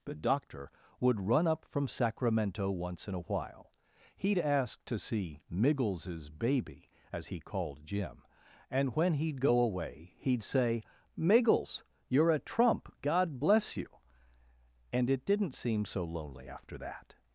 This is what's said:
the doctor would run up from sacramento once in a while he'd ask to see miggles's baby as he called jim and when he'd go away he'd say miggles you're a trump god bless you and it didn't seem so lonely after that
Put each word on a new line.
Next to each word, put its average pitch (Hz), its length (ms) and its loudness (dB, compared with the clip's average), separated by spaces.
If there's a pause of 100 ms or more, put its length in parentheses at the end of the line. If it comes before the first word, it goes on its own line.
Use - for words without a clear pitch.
the 78 100 -6
doctor 78 560 -2 (280)
would 123 220 4
run 127 260 4
up 160 220 0
from 143 180 0
sacramento 110 840 0
once 87 360 -4
in 95 80 -4
a 90 60 -2
while 95 500 -4 (460)
he'd 196 220 0
ask 143 480 0
to 117 120 -2
see 90 420 -2 (100)
miggles's 92 800 0
baby 76 600 -2 (220)
as 85 160 -6
he 90 120 -6
called 78 440 -6
jim 78 400 -6 (460)
and 131 260 -2
when 165 180 2
he'd 147 260 -2
go 123 200 4
away 90 580 -2
he'd 123 240 0
say 117 400 0 (340)
miggles 180 680 2 (240)
you're 156 220 4
a 156 80 2
trump - 540 0 (100)
god 160 380 0
bless 196 380 2
you - 140 -4 (1000)
and 123 180 2
it 135 160 0
didn't 202 280 0
seem 107 320 0
so 92 180 -2
lonely 76 460 -6
after - 300 -12
that - 380 -12 (200)